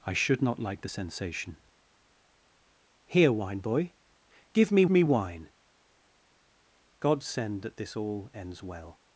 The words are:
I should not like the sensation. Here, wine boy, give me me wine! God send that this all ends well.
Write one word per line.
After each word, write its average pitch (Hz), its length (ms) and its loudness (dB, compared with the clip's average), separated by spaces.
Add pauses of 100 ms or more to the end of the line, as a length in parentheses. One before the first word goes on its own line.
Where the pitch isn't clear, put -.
I 95 80 -4
should - 280 0
not 123 180 0
like 98 220 -8
the 95 80 -12
sensation. 90 680 -8 (1500)
Here, 165 260 6
wine 98 280 -4
boy, 127 340 -2 (600)
give 220 180 4
me 190 180 8
me 180 140 6
wine! 95 480 0 (1500)
God 147 220 0
send 104 400 -6
that 107 160 -10
this - 180 -10
all 104 380 -6
ends 90 300 -14
well. 85 360 -14 (160)